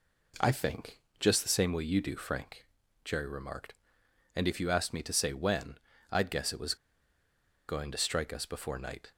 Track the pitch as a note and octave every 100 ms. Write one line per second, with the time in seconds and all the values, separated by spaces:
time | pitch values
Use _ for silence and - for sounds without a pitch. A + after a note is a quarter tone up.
0 | _ _ _ - - C3 - - - -
1 | _ _ G#2 - - - F2+ E2 D#2+ F#2+
2 | F#2 C#2+ - C#2 - - _ _ _ _
3 | - D#2+ C#2+ C#2 C2 - - - _ _
4 | _ _ _ - F2+ - F2 F2 - E2
5 | - - E2 C2+ F#2 F#2 C#2+ C2+ _ -
6 | _ F#2 F#2+ C#2+ - - D#2 - _ _
7 | _ _ _ _ _ _ - D2+ D2 -
8 | - E2+ D#2 - - D2 - C2+ C2 -
9 | -